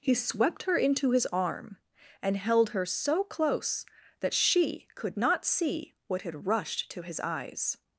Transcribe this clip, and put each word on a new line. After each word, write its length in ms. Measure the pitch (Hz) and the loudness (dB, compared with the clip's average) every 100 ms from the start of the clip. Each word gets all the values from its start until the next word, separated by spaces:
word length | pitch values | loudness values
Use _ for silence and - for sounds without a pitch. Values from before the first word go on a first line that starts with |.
He 140 | - | 4
swept 480 | 247 - 185 277 - | 2 0 0 0 0
her 120 | - | 0
into 360 | 349 277 277 262 | 2 4 4 4
his 160 | 247 - | 2 2
arm, 500 | 185 175 151 - 190 _ _ - - | 0 -2 -4 -10 -16 _ _ -20 -6
and 140 | 196 | -2
held 360 | 196 196 233 220 | -2 4 4 4
her 140 | 208 | 2
so 380 | 180 - - 339 | -2 -2 0 0
close 640 | 392 - 311 196 - - - - - _ | 0 0 2 2 -2 -6 -8 -20 -20 _
that 140 | - | -2
she 540 | - - 359 269 - - | 0 2 4 2 -2 -14
could 220 | - 214 - | -8 -6 -2
not 280 | 254 370 | 0 0
see 500 | - - 330 170 - _ _ | -2 -2 0 -2 -6 _ _
what 140 | 185 | -4
had 240 | 185 151 160 | -4 -6 0
rushed 440 | 214 165 - - | 0 0 -6 -6
to 120 | - | -10
his 180 | 175 156 | -8 -6
eyes. 560 | 170 156 127 - - - _ | -4 -4 -6 -6 -8 -8 _